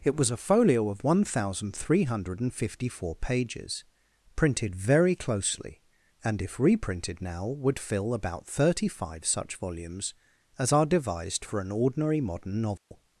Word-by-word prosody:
It 140 +1 +2
was 135 -5 +4
a 120 - -3
folio 160 - +5
of 100 -1 -8
one 185 +5 +5
thousand 100 - -3
three 175 +6 +3
hundred 95 - -4
fifty 125 +2 -4
four 90 -8 -7
pages, 125 -2 -3 0.5
printed 115 - +2
very 145 - +5
closely, 105 - -2 0.4
and 110 -3 -1
if 95 - -7
reprinted 95 - +2
now 90 +1 -7
would 135 +2 0
fill 110 +3 -2
about 90 -6 -6
thirty 175 +8 +3
five 80 - -9
such - - +1
volumes 85 0 -7 0.4
as 135 +1 +2
are 150 +2 +6
devised 95 - 0
for 105 - -4
an 95 0 -6
ordinary 135 +8 +1
modern 100 - -4
novel. 100 -5 -7
115 Hz, 155 wpm, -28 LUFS, 95-145 Hz, 0.5 s, are